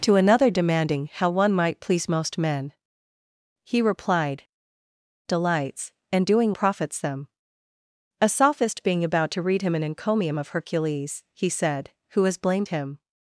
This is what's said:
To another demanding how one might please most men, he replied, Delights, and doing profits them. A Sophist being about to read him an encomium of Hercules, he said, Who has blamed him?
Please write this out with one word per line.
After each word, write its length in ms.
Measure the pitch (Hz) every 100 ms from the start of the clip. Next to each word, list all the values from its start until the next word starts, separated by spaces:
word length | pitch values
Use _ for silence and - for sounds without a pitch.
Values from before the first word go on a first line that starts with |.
To 140 | -
another 340 | 196 190 240 262
demanding 600 | 180 170 165 156 143 143
how 160 | - 180
one 240 | 180 202
might 260 | 185 170 -
please 300 | - 175 -
most 300 | 160 160 -
men, 340 | 160 143 139 _ _ _ _ _ _ _ _ _
he 200 | _ 240
replied, 600 | 226 190 - 175 147 139 _ _ _ _ _ _ _ _ -
Delights, 640 | 175 175 165 135 - - _ _
and 140 | 185
doing 300 | 185 214 226
profits 460 | 190 196 202 156 -
them. 280 | 151 139 139 _ _ _ _ _ _ _ _ _
A 80 | 220
Sophist 560 | - 277 294 226 -
being 200 | - 180
about 280 | 170 165 156
to 100 | 190
read 200 | 180 190
him 120 | 190
an 80 | 165
encomium 560 | 151 156 - 220 165 151
of 120 | 143
Hercules, 760 | 170 - 165 156 147 143 - _
he 160 | _ 180
said, 400 | - 165 139 - _ _
Who 160 | 208
has 120 | 190 180
blamed 320 | 185 185 202
him? 320 | 160 139 143 _ _